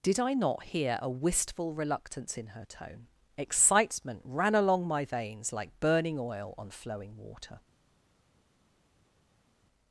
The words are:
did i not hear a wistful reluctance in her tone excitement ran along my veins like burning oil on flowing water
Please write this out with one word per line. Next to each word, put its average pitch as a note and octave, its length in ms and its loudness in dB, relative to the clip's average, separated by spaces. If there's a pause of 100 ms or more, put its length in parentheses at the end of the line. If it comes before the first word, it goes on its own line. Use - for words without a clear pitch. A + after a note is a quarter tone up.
did F#3+ 160 4
i B3+ 140 2
not F#3+ 300 2
hear C3 360 0
a C3 120 -4
wistful D#3+ 640 0
reluctance D3 600 -4
in A2+ 120 -10
her A2+ 180 -14
tone - 400 -16 (320)
excitement - 880 4
ran E3+ 320 0
along F#3+ 320 6
my D3 180 0
veins A2 480 -4
like G#2 260 -8
burning D#3+ 380 4
oil G#2 400 -6
on G2+ 140 -12
flowing G#2 460 -10
water G#2+ 420 -14 (2250)